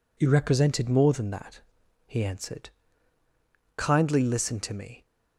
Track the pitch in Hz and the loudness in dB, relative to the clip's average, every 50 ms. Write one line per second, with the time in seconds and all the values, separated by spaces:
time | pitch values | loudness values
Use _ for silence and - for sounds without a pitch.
0 | _ _ _ _ 156 135 139 147 139 - 139 127 147 147 135 - 120 120 123 131 | _ _ _ _ 2 2 2 2 2 2 2 2 2 2 2 -2 -2 2 4 4
1 | 139 147 139 - 110 101 101 95 - - - - _ _ _ _ _ _ _ _ | 4 4 4 0 -4 -6 -6 -8 -12 -16 -20 -20 _ _ _ _ _ _ _ _
2 | _ _ - 120 104 98 95 92 - - - - - - _ _ _ _ _ _ | _ _ -4 -4 -4 -4 -6 -8 -10 -12 -14 -14 -16 -20 _ _ _ _ _ _
3 | _ _ _ _ _ _ _ _ _ _ _ _ _ _ _ - - - 147 151 | _ _ _ _ _ _ _ _ _ _ _ _ _ _ _ -8 0 2 2 2
4 | 160 147 147 139 127 120 120 117 - - 113 104 - - 107 98 - - 120 - | 4 2 2 2 2 2 0 -2 -4 -4 -6 -8 -8 -8 -10 -12 -12 -16 -20 -20
5 | _ _ _ _ _ _ _ | _ _ _ _ _ _ _